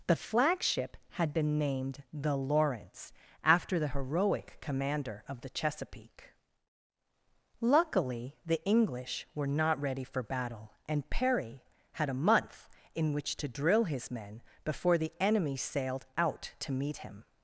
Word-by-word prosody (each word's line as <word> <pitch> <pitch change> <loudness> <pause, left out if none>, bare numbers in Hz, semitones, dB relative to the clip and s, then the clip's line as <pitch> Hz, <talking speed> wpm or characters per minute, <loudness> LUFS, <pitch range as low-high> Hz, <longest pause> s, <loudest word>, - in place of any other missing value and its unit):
The 170 - +6
flagship 275 - +2
had 165 -5 -1
been 150 -2 +1
named 135 -2 -2
the 145 -1 0
Lawrence, 135 -4 0 0.3
after 170 +2 +5
the 150 -2 0
heroic 140 +9 -1
commander 135 -6 -3
of 135 -3 -8
the 135 - -9
Chesapeake. 155 - -6 1.3
Luckily 190 - +2
the 165 -1 0
English 195 - +1
were 145 -1 -2
not 155 +2 +2
ready 135 -2 -2
for 130 0 -4
battle, 120 -3 -5 0.2
and 150 -2 -2
Perry 145 - 0 0.3
had 150 -3 -1
a - - -2
month 130 - +3 0.3
in 155 -2 0
which 145 0 -2
to 145 - -4
drill 165 - +3
his 140 - -4
men 110 -1 -9 0.2
before 170 +3 +2
the 160 0 -2
enemy 190 -8 +3
sailed 130 -1 -3
out 170 -2 0
to 145 - -4
meet 140 +3 -2
him. - - -13
145 Hz, 140 wpm, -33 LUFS, 130-165 Hz, 1.3 s, The